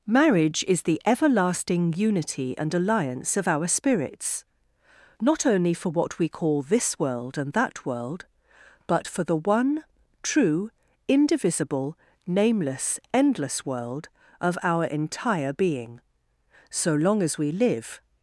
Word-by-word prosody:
Marriage 205 - +4
is 180 -4 +3
the 165 -3 0
everlasting 185 - +2
unity 165 -10 -1
and 155 +2 -3
alliance 175 - 0
of 200 -1 -1
our 170 -1 +1
spirits, 260 +8 0 0.8
not 300 +6 +2
only 180 -9 +3
for 185 - -4
what 170 0 -2
we 170 - +1
call 150 -2 -1
this 225 - +1
world 130 -4 -4
and 145 -1 -4
that - - -1
world, 125 +7 -6 0.6
but - - 0
for 180 - -4
the 170 - 0
one, 240 - +1 0.4
true, 205 - +2 0.4
indivisible, 170 - +2 0.3
nameless, 185 - +1
endless 255 - +2
world 130 +2 -6 0.3
of 175 0 0
our 165 -2 +2
entire 155 - -2
being, 125 -9 -2 0.7
so 165 - +1
long 195 +8 +3
as 160 -5 0
we 150 -2 -1
live. 180 - -1
170 Hz, 130 wpm, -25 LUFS, 150-210 Hz, 0.8 s, Marriage